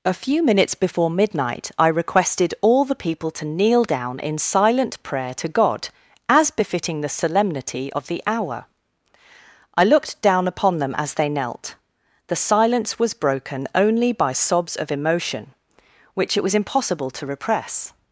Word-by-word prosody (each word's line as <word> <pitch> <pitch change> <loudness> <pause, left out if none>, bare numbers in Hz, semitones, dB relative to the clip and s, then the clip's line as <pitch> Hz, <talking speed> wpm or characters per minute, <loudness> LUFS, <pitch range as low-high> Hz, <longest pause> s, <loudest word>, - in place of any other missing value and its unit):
"A 185 0 0
few 280 - -1
minutes 215 - +4
before 170 -3 0
midnight, 165 - -1
I 160 - +5
requested 170 +2 +1
all 245 +7 +5
the 275 0 -2
people 165 -5 -5
to 155 - -7
kneel 210 +10 +3
down 130 - -4
in 155 +1 -5
silent 220 +8 +2
prayer 130 -2 -5
to 165 - -4
God, 220 +8 +1 0.4
as 305 0 +6
befitting 175 - -3
the 145 -2 -4
solemnity 155 -7 -2
of 145 -2 -6
the 170 - -6
hour. 220 +2 -3 1.1
I - - +7
looked 305 -1 +3
down 185 -3 +3
upon 180 -1 0
them 135 -2 -3
as 150 -2 -3
they 150 -2 0
knelt. 145 -2 -6 0.5
The - - -2
silence 225 +1 +2
was 230 -2 0
broken 135 -1 -3
only 225 +6 +3
by 175 - 0
sobs 175 +6 +1
of - - -5
emotion, 155 +4 -2 0.6
which - - 0
it 205 - 0
was 190 +2 +1
impossible 190 - -1
to 140 +4 -9
repress. 140 +11 -4
175 Hz, 160 wpm, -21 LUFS, 150-215 Hz, 1.1 s, I